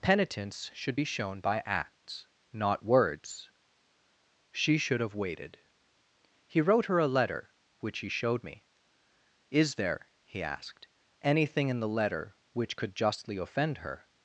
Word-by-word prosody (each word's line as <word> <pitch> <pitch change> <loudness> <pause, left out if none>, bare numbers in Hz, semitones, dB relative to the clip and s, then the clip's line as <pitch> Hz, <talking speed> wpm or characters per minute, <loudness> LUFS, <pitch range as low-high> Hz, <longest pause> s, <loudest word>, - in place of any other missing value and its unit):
Penitence 180 - +2
should 135 - -4
be 145 - +2
shown 95 -9 -3
by - - +1
acts, - - -4 0.2
not 100 -2 0
words: 130 +4 +3 1.0
she 155 0 +4
should 130 -5 +1
have 105 -3 -3
waited.' 100 -3 -6 0.9
He 160 - +3
wrote 215 +8 +6
her 180 -3 +3
a 150 -5 +4
letter, 130 -4 +1 0.3
which - - -5
he - - -6
showed 120 0 0
me. - - -13 0.9
'Is 150 +1 +4
there,' 100 -8 -2 0.2
he - - -8
asked, - - -8 0.4
'anything 145 -1 +3
in 125 -2 0
the 110 -1 -1
letter 110 -1 -1 0.2
which 120 -2 -2
could 95 - -5
justly 105 -1 -1
offend 140 - -1
her?' - - -9
120 Hz, 145 wpm, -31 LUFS, 105-150 Hz, 1.0 s, wrote